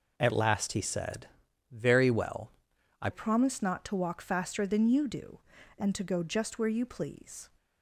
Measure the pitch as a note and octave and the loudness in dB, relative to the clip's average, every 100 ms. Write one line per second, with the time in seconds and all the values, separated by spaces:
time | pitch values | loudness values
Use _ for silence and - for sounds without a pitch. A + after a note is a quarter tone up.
0 | _ _ B2+ A2+ A2 G#2+ - A2 - - | _ _ 0 2 2 2 0 -4 -4 -6
1 | F2 - - _ _ _ _ A#2 B2 B2 | -6 -10 -16 _ _ _ _ -2 4 6
2 | C3 A2 - - - _ _ _ _ _ | 6 4 0 -6 -12 _ _ _ _ _
3 | D3 - A3 A3+ C4 - G3 F3+ - G3 | -6 -4 0 2 2 0 -4 -4 -4 -2
4 | F3 F3 - F3+ F#3 - G3 G#3+ A3+ C4 | -2 -6 -4 -4 -2 -4 0 2 4 4
5 | C#4+ - - - _ - - - G3+ - | 2 -6 -10 -18 _ -20 -20 -4 -2 -2
6 | F3+ F3+ E3 A3 A3 - A3 A3 A#3+ - | -2 -2 0 -2 -2 -2 -2 0 -4 -6
7 | D3 - - - - _ _ _ | -8 -8 -18 -18 -20 _ _ _